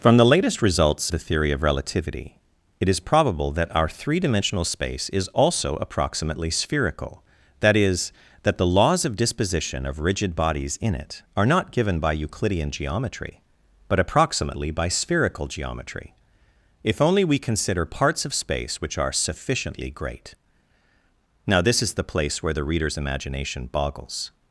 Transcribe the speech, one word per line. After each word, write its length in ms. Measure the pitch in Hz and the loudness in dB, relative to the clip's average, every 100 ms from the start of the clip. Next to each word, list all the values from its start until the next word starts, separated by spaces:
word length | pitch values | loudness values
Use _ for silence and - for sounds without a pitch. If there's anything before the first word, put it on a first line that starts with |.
From 160 | 123 120 | 8 8
the 80 | |
latest 380 | 120 160 262 - | 8 6 4 2
results 480 | 107 80 78 76 - | 2 4 4 2 -2
the 80 | 82 | -4
theory 340 | - 80 76 | 0 0 2
of 100 | 69 | 2
relativity 720 | 73 69 - - 80 62 65 _ _ _ _ _ | 2 0 -2 -4 -4 -10 -12 _ _ _ _ _
it 80 | 95 | 0
is 100 | 90 | 0
probable 520 | - 156 147 78 71 | 2 2 4 0 -2
that 200 | 78 82 | 0 0
our 140 | 82 80 | 0 0
three 320 | - - 165 | -2 -4 0
dimensional 460 | 175 104 - 95 | 2 0 0 -2
space 420 | 85 - 65 64 - | -4 -4 -6 -6 -4
is 180 | 95 92 | -2 0
also 480 | - 151 - 71 73 | 2 2 2 -4 -4
approximately 760 | - - 69 - 78 - 82 | -4 -2 -2 -2 -4 -2 -4
spherical, 720 | - - 147 101 - - - _ _ _ _ | -4 -2 -2 -2 -4 -12 -12 _ _ _ _
that 160 | 107 107 | 4 6
is, 340 | 98 90 - - - - | 4 2 -4 -10 -20 -2
that 140 | 101 95 | -2 2
the 80 | |
laws 400 | 90 92 123 180 | 4 6 6 4
of 100 | 165 | -2
disposition 720 | 101 117 - 101 85 - 65 | 0 -2 0 -2 -2 -2 -6
of 160 | 67 73 | -6 -2
rigid 340 | 80 98 101 | 0 0 -2
bodies 420 | 82 80 73 69 - | 0 0 0 -4 -4
in 120 | 113 | -2
it 280 | 71 - - _ - | -2 -6 -18 _ 0
are 80 | |
not 260 | 110 180 - | 2 2 0
given 300 | - 104 85 | -2 0 0
by 100 | 80 | 0
Euclidean 580 | 78 76 - 110 90 73 | -2 -4 -4 -2 -2 -4
geometry, 680 | - 71 92 131 - - - _ _ _ _ _ | -4 -6 -4 -6 -10 -14 -16 _ _ _ _ _
but 120 | 95 | 0
approximately 720 | - 147 160 - 73 67 76 | 2 2 2 0 -4 -4 -4
by 180 | 80 87 | -2 -2
spherical 580 | - - 170 107 - 71 | -2 -2 0 0 0 -8
geometry, 720 | - 65 60 62 - - _ _ _ _ _ _ _ | -6 -8 -8 -10 -12 -14 _ _ _ _ _ _ _
if 180 | 110 - | -4 2
only 220 | 151 196 | 2 4
we 160 | 185 143 | 4 2
consider 460 | - 107 - 87 | 0 -2 0 -2
parts 400 | 80 - 143 - | -2 0 0 0
of 80 | 147 | -4
space 480 | - - 67 60 - | -6 -4 -6 -4 -8
which 160 | 82 - | -6 -2
are 160 | 67 | -2
sufficiently 760 | - - 85 - 127 - - 67 | -2 -4 -6 -4 -4 -4 -8 -10
great. 460 | 67 65 60 - - _ _ _ _ _ _ _ _ _ _ - | -8 -10 -10 -18 -20 _ _ _ _ _ _ _ _ _ _ 2
Now 140 | 92 | 4
this 200 | 90 117 | 4 2
is 120 | 82 | -2
the 160 | - - | -4 -4
place 340 | 85 73 - | -2 -2 -2
where 100 | 82 | -2
the 120 | 76 | -2
reader's 320 | 71 82 78 73 | -2 0 -2 -2
imagination 720 | 71 67 69 67 67 69 64 | -4 -4 -6 -6 -6 -8 -4
boggles. 640 | 76 71 - - - - _ _ | -2 -2 -6 -12 -10 -12 _ _